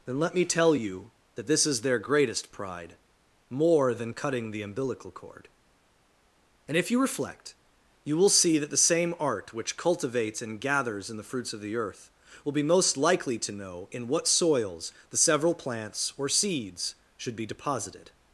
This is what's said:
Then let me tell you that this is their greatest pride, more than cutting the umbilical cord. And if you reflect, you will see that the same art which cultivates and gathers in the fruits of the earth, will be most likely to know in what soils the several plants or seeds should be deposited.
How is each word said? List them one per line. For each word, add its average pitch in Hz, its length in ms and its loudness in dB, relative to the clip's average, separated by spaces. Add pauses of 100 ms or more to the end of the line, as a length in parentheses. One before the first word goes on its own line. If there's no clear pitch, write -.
Then 131 140 -4
let 175 160 0
me 180 100 4
tell 165 300 4
you 101 380 -4 (240)
that 107 100 -8
this 151 200 2
is 127 160 0
their 127 160 2
greatest 117 540 0
pride, 87 440 -10 (540)
more 139 440 4
than 113 200 -6
cutting 123 360 -4
the 107 120 -6
umbilical 101 500 -6
cord. - 360 -18 (1200)
And 151 100 0
if 175 120 0
you 240 100 2
reflect, 143 540 -4 (500)
you 143 120 -2
will 190 140 6
see 165 280 4
that 147 120 -2
the 139 80 0
same 170 420 2
art 123 320 -2
which 113 240 -6
cultivates 123 680 0
and 110 180 -10
gathers 120 500 -2
in 110 80 -8
the 110 60 -12
fruits 123 280 -6
of 110 80 -10
the 104 160 -6
earth, 107 340 -6 (340)
will 147 80 -2
be 147 100 0
most 175 340 4
likely 139 440 0
to - 120 -6
know 95 380 -10
in 120 160 -8
what 151 220 -2
soils 110 640 2 (180)
the 120 80 -4
several 160 360 4
plants 110 600 -6
or 139 120 -4
seeds 123 680 -2 (240)
should 117 180 -8
be 110 100 -6
deposited. 117 680 -6 (220)